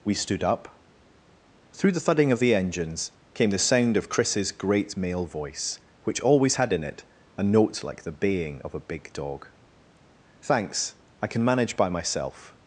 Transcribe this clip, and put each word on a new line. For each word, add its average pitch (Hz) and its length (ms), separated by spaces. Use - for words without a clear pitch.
We 104 120
stood 92 280
up. - 400
Through 196 160
the 170 80
thudding 151 340
of 117 80
the 120 160
engines 87 560
came 113 160
the 98 80
sound 120 380
of - 140
Chris's 107 440
great 101 440
male 90 300
voice 76 540
which - 160
always 135 380
had 120 180
in 82 100
it 71 220
a 98 60
note 104 400
like 60 200
the 82 100
baying 82 500
of 73 100
a 76 80
big 80 320
dog. 71 360
"Thanks, - 540
I 107 60
can 117 180
manage 127 320
by 95 140
myself." 80 640